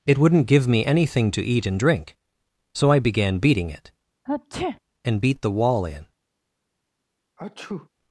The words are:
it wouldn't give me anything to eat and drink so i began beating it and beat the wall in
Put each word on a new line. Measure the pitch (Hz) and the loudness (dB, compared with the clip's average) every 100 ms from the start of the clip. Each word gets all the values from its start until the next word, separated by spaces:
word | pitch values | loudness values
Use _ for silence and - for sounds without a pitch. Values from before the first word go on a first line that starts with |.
it | - 135 | 2 4
wouldn't | 160 170 113 | 4 4 4
give | 143 123 | 2 4
me | 113 | 0
anything | 113 156 160 123 110 | 2 0 0 0 0
to | 101 | 0
eat | - 120 | -2 -2
and | 101 95 | -2 0
drink | 135 120 - _ _ _ _ _ _ | 0 0 -6 _ _ _ _ _ _
so | - 143 | 0 2
i | 143 | 4
began | 117 107 98 95 | 2 0 0 0
beating | 135 123 85 | 0 0 -4
it | 76 - _ _ _ - 285 _ - 359 - _ _ | -10 -20 _ _ _ -8 -8 _ -8 -8 -8 _ _
and | 123 107 | -4 0
beat | 127 135 | -2 -2
the | 110 | -2
wall | 101 120 120 87 | 0 0 0 -4
in | 73 78 _ _ _ _ _ _ _ _ _ _ _ _ _ 175 - - 190 - _ _ | -10 -18 _ _ _ _ _ _ _ _ _ _ _ _ _ -16 -14 -12 -12 -12 _ _